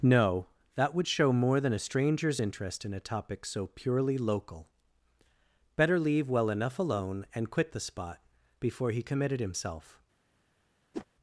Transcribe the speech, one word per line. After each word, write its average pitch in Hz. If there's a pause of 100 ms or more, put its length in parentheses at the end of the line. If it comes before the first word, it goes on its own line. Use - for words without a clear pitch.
No, 110 (280)
that 143
would 175
show 139
more 127
than 135
a 101
stranger's 147
interest 104
in 101
a 98
topic -
so 101
purely 131
local. 104 (1080)
Better 165
leave 151
well 113
enough 110
alone 98
and 113
quit 160
the 113
spot 85 (400)
before 123
he 117
committed 139
himself. 92 (1200)